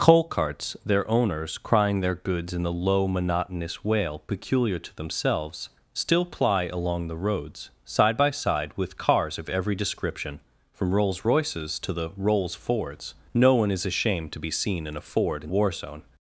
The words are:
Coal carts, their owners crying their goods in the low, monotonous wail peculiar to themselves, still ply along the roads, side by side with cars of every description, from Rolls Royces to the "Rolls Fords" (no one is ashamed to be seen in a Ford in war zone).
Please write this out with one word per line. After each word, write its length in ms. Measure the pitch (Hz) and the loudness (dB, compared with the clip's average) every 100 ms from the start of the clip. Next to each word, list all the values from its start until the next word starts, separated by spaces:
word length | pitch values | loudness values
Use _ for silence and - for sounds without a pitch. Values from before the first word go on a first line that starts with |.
Coal 220 | - 165 | 8 6
carts, 520 | 165 - 76 76 - - | 4 -2 -2 -4 -10 -10
their 240 | 104 101 - | 0 0 2
owners 520 | 117 117 78 80 - | 2 2 -2 -6 -8
crying 420 | - 110 104 98 | 2 4 4 2
their 140 | 92 | 0
goods 380 | 90 - 87 87 | -2 -2 -2 -2
in 100 | 90 | -2
the 100 | 87 | -2
low, 340 | 87 92 98 95 | 0 2 2 2
monotonous 800 | 92 90 87 - 90 82 - | 0 0 0 -2 -6 -6 -6
wail 320 | 104 110 85 76 | 0 0 0 -4
peculiar 640 | - 101 - 131 120 87 | -6 -6 0 0 2 -2
to 160 | - | -6
themselves, 760 | - 80 - 139 95 78 - - _ _ | -10 -8 -2 0 0 -2 -10 -16 _ _
still 320 | - - 170 | -8 0 0
ply 380 | 175 - 120 98 | 0 0 2 2
along 440 | 90 90 87 87 85 | 0 -2 0 0 -2
the 80 | |
roads, 540 | 82 101 95 76 - - _ | -2 0 -2 -4 -14 -20 _
side 320 | - - 110 117 | -4 2 2 2
by 140 | 143 | 0
side 440 | 135 101 76 78 | 0 -2 0 -2
with 220 | - 90 - | -4 -6 0
cars 400 | - 123 80 80 | 2 2 0 -6
of 100 | 76 | -4
every 280 | 92 95 | -2 -2
description, 640 | 98 101 - 87 - 73 73 _ _ _ | -2 -4 -2 -4 -4 -8 -8 _ _ _
from 220 | _ 92 | _ 0
Rolls 280 | 101 101 90 | 2 2 0
Royces 540 | 110 143 147 85 78 - | 2 2 0 -6 -6 -6
to 160 | - | -4
the 160 | 82 82 95 | -4 -4 -2
"Rolls 380 | 98 107 90 | 2 2 0
Fords" 580 | - - 120 76 73 - - - | -4 -2 -2 -2 -8 -16 -18 -4
(no 220 | 117 127 | 4 6
one 160 | 127 104 | 6 4
is 160 | 95 | 2
ashamed 460 | 95 - 113 90 78 | 0 0 0 -2 -4
to 80 | 78 | -6
be 100 | 80 | -6
seen 380 | - 107 90 78 | -4 -2 -2 -4
in 100 | 76 | -8
a 40 | |
Ford 420 | - - 92 76 | -2 0 0 -2
in 80 | 76 | -2
war 200 | 98 104 | 0 0
zone). 320 | 85 76 76 - _ _ | -2 -10 -14 -18 _ _